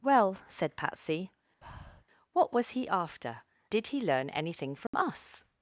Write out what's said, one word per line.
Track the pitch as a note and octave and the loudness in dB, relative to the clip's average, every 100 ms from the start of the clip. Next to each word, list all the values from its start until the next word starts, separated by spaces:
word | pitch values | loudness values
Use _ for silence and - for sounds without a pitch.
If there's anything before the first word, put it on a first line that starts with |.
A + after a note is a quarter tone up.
"Well," | C4+ C4+ G3 G3 - | 6 6 6 2 -12
said | - D#3 - | -4 -4 0
Patsy. | D3+ - - D#3+ F#3 _ _ _ - - - - _ _ _ | -4 -4 -4 -2 -4 _ _ _ -18 -16 -18 -20 _ _ _
"what | F4 - | 2 4
was | A#3+ A#3 | 4 0
he | B3+ B3+ | -4 -2
after? | F#3+ E3+ - A#2+ A2+ _ _ _ | -2 -2 -6 -10 -10 _ _ _
Did | G#3+ A3 | -2 0
he | C#4+ | -2
learn | G3+ C3 C3+ | 2 2 0
anything | - D#3+ D#3+ C3+ | -4 -4 -4 -8
from | C#3+ - - | -6 -4 0
us?" | F4+ - - - _ _ | 0 -2 -10 -10 _ _